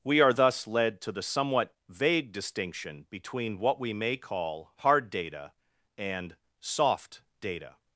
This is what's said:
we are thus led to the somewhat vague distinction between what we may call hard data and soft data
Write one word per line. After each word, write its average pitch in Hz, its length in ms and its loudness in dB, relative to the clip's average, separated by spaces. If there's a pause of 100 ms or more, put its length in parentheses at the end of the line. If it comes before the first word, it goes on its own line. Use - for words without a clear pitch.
we 143 160 4
are 139 140 8
thus 127 340 4
led 113 360 0
to 110 100 -6
the 98 100 -6
somewhat 135 520 0 (160)
vague 139 420 0
distinction 90 800 -8
between 107 500 -6
what 131 220 0
we 117 120 -4
may 113 220 -2
call 80 640 -8
hard 135 300 2
data 76 440 -8 (440)
and 92 400 -8 (240)
soft - 640 -2 (180)
data 80 360 -8 (180)